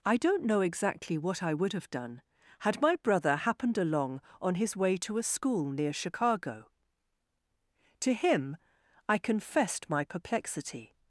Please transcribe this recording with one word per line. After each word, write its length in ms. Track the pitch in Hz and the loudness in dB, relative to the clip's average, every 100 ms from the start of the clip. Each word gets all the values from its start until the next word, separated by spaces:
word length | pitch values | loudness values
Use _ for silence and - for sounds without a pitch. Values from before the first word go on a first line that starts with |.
I 140 | 202 233 | 2 4
don't 260 | 330 392 | 4 2
know 180 | 226 208 | 2 2
exactly 560 | 185 175 202 - - 160 | 2 0 -2 -2 -4 -2
what 260 | 170 185 | -2 -2
I 100 | 175 | -2
would 200 | 156 196 | 0 0
have 160 | 202 - | -2 -6
done 340 | 131 120 120 _ _ _ - | -8 -8 -12 _ _ _ -2
had 220 | 208 214 | -2 4
my 140 | 302 | 2
brother 400 | 349 233 190 147 147 | 4 2 4 4 2
happened 400 | 233 226 240 220 | 0 0 0 0
along 440 | 170 151 135 135 - - | 2 0 0 -6 -12 -4
on 140 | 185 | -2
his 200 | 180 220 | 0 -2
way 220 | 190 190 185 | 0 0 0
to 200 | - 220 | -2 -4
a 60 | |
school 480 | 226 - 269 220 139 | -2 -2 0 0 0
near 220 | 139 147 | 0 -2
Chicago. 760 | 147 185 - 240 220 143 110 - _ _ _ _ _ _ _ _ _ _ _ _ _ | -2 -6 0 0 0 -4 -10 -16 _ _ _ _ _ _ _ _ _ _ _ _ _
To 120 | 262 | 0
him 440 | 233 359 196 135 160 _ _ _ _ - | 2 2 2 0 -8 _ _ _ _ -2
I 100 | 208 | 0
confessed 720 | - 214 - 311 208 - - | 2 -2 0 0 0 -2 -2
my 140 | 147 | -2
perplexity. 920 | 147 175 - 226 - - - 123 110 _ _ | -2 -8 -4 -4 -4 -8 -8 -12 -14 _ _